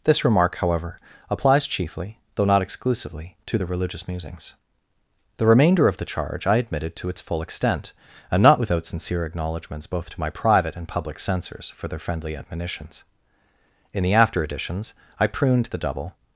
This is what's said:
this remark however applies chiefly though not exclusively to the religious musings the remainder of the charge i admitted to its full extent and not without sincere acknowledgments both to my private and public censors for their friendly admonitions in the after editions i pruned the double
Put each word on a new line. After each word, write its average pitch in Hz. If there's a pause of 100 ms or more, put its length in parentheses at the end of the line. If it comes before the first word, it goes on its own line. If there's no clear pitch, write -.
this -
remark 95
however 85 (300)
applies 135
chiefly 90 (180)
though 104
not 98
exclusively 92
to -
the 92
religious 90
musings 90 (840)
the 110
remainder 143
of 95
the -
charge -
i 107
admitted 82
to 90
its -
full 82
extent - (400)
and 92
not 131
without 90
sincere 85
acknowledgments 80
both 87
to -
my 78
private 90
and 85
public 80
censors -
for -
their 80
friendly 80
admonitions 82 (880)
in 95
the 92
after 107
editions 82 (260)
i 107
pruned 127
the 87
double 71 (180)